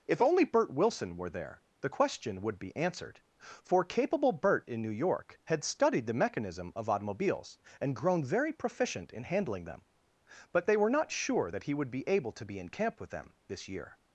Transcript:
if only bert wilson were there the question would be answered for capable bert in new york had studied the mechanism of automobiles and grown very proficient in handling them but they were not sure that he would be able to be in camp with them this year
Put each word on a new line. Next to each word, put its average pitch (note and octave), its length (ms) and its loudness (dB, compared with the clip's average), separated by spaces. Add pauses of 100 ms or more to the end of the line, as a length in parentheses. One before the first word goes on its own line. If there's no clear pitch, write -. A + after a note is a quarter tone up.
if D#3 120 0
only E4 260 6
bert A3+ 280 2
wilson C3+ 420 0
were F2 140 -6
there F2 320 -8 (200)
the C#3 80 -2
question A#2+ 540 0
would G#2 160 -2
be F#2+ 200 -10
answered - 440 -4 (160)
for - 460 0
capable C#4 480 2
bert F3 380 2
in A2+ 120 -4
new A2 120 -2
york C3+ 540 -2
had D#3+ 180 0
studied B3 420 2
the A#2 60 -2
mechanism G2+ 640 -2
of A2 120 -4
automobiles G#2 720 -2 (220)
and C3 160 -2
grown E3+ 260 2
very A#3 300 0
proficient - 580 -4
in A#2+ 140 -12
handling B2 400 -2
them D2+ 180 -12 (680)
but F3 140 4
they G#3+ 100 6
were G#3+ 140 4
not D4+ 200 2
sure D3 400 0
that F#2+ 160 -6
he C#3+ 80 -2
would C#3+ 180 -2
be C3 160 -4
able E3+ 260 2
to - 120 -12
be G2+ 140 -8
in F2+ 100 -8
camp A3 320 -4
with F#2 80 -10
them D2+ 240 -10 (160)
this - 200 -8
year F#2 300 -8 (160)